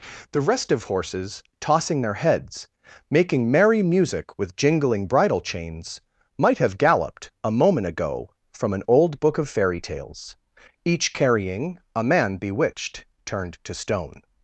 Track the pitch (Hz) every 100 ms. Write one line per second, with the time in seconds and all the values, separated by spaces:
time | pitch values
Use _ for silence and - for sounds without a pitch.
0 | - - - 147 143 254 - 131 - 95
1 | 85 95 95 - _ _ - 156 - 151
2 | 113 101 160 95 67 - - _ _ -
3 | _ 147 180 139 117 147 214 220 180 180
4 | 165 87 - - 95 - 143 160 139 107
5 | 95 135 202 95 - 90 82 80 - -
6 | _ _ _ - 190 269 120 95 147 139
7 | 78 _ - _ 113 113 175 156 85 80
8 | 80 62 60 _ _ - 110 98 - 127
9 | 170 147 156 156 143 - 95 87 - 71
10 | 64 - - - _ _ - _ 175 170
11 | - - 135 113 95 95 165 175 _ 113
12 | 117 170 107 95 101 101 147 - - -
13 | - _ - 101 90 - - 87 - 101
14 | 76 - _ _